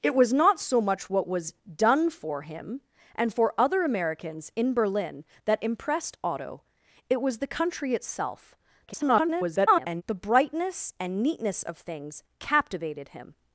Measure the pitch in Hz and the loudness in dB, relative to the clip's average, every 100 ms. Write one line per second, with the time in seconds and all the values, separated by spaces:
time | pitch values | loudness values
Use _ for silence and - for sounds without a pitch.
0 | 190 262 240 269 339 339 - 247 202 196 | 2 4 6 6 4 4 0 0 2 -2
1 | - 196 170 180 165 _ - 156 220 277 | 0 -2 0 -4 -4 _ -20 2 4 4
2 | 330 - 156 143 147 156 - 262 _ _ | 2 -2 -6 -6 -8 -12 -10 -12 _ _
3 | _ - 233 240 226 - 269 381 330 214 | _ -2 -2 2 2 4 2 4 2 0
4 | 170 160 170 156 - - 254 240 208 196 | -2 -4 -8 -10 -8 -2 0 2 2 0
5 | 170 143 - - - 214 233 226 - 320 | -4 -8 -16 -8 -2 0 0 -4 -2 -4
6 | - - 175 139 135 - _ _ _ _ | -4 -6 -4 -4 -8 -12 _ _ _ _
7 | _ 262 262 220 285 - 339 - 269 240 | _ 0 0 -2 -6 -2 -2 -2 -4 -4
8 | - - 139 98 _ _ _ _ _ - | -4 -6 -6 -6 _ _ _ _ _ -4
9 | 285 226 320 330 175 165 196 370 175 170 | 4 4 4 0 0 2 4 4 2 -6
10 | - 180 202 240 240 320 370 359 - _ | -6 -6 2 4 4 -2 -4 -6 -12 _
11 | 180 190 254 330 214 185 - 170 - 156 | -4 0 0 0 -4 -4 -10 -10 -10 -10
12 | 147 - _ _ - 294 - 175 156 143 | -10 -14 _ _ 0 0 0 -6 -6 -8
13 | 139 - 123 - _ | -14 -16 -18 -20 _